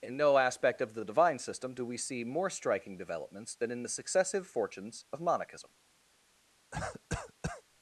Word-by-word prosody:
In 125 - -8
no 145 -2 +8
aspect 125 -1 +4
of 110 - -2
the 110 -1 -5
Divine 130 +7 +6
system 130 +1 -7
do 125 -1 -4
we 120 +1 -6
see 120 +1 -3
more 165 +11 0
striking 100 - -1
developments 105 +5 -8
than - - -2
in 120 0 -5
the - - -6
successive 190 0 +2
fortunes 105 - -4
of - - -8
Monachism. - - -1
125 Hz, 155 wpm, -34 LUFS, 115-150 Hz, -, no